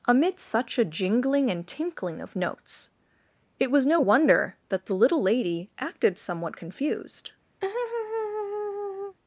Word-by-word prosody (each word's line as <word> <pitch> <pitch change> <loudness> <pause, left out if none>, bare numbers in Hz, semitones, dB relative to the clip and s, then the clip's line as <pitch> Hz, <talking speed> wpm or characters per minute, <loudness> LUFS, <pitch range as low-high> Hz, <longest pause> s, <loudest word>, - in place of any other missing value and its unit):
Amid 320 +10 +4
such 240 +2 -2
a 235 - +6
jingling 245 - +2
and 175 -1 -5
tinkling 270 - -5
of - - -12
notes 185 -1 -4 0.7
it - - +2
was 280 0 +4
no 320 +3 +5
wonder 280 +2 +5
that 190 -1 -2
the 200 - -1
little 295 - +5
lady 190 -5 0
acted 180 - 0
somewhat 170 -2 -5
confused. 190 - -5
225 Hz, 125 wpm, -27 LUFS, 180-280 Hz, 0.7 s, a